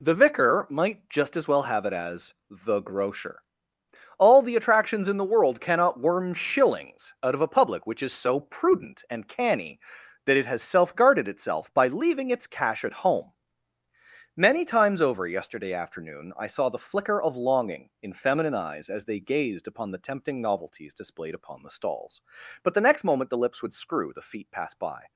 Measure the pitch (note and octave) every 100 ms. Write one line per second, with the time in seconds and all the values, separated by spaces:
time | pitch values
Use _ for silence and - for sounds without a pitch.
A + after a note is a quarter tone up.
0 | C3+ E3+ D4 D4 B2 F3 - C#3+ F#3+ G#3+
1 | _ D3 C#3 E3+ D3+ C#3+ B2 G#2+ G2+ F#2
2 | F2 F2 - _ _ F#2+ G2+ G2+ G2+ F#2+
3 | G2 - - - _ _ _ _ _ _
4 | - - G3+ C4+ B3 A#3 A3+ A3 G#3+ A3
5 | F#3+ G3+ G3 A3 D3 B2 - E3+ F3 B2
6 | D3 F3 F3+ F3 - - A#3+ F#2+ C2+ -
7 | - _ C3 C#3 D#3 - A#3 F2+ - A2+
8 | C3+ - B2 C3+ D3 - E4+ F#4+ C#2+ -
9 | - A#2 - - A#3+ C#3 D#2+ C2 - -
10 | - _ - C#3 A#2+ B2 - F#3 F3 -
11 | B3+ A3+ G2+ G2 - D#2+ - C#3 B2+ D#3+
12 | E4 C4+ C4 B3 - - - A2 A#2+ -
13 | F#3 A#2 - _ _ _ _ _ _ _
14 | _ - _ - F#3+ D#4 F4 A#3 G#3 F#3+
15 | D3 G#2 F2 F#2 - A2+ G2 F2+ E2+ -
16 | D#2+ C#2+ E2 - G#2 - C3 A2+ - G3+
17 | G3+ G#3 D#3+ B2+ B2 C3 A2 D#2 - _
18 | G#2 - C3 C#3+ D#3 A2+ D#2+ D2+ - G2+
19 | G2 G#2 F#2 C#3+ C3+ F#2 G#2 - G#2 F#2
20 | - C3+ - C3 A2+ G2 D#2+ - D2+ -
21 | - - D#2+ E2 - C#2 C#2+ - G2 C#2
22 | - - _ - - - F3+ G3+ A#3+ D4
23 | F#3 C3+ C3 B2 A#2+ - A2 - - D#3
24 | - - - G#2+ - G2 D#2+ - F2 C2+
25 | -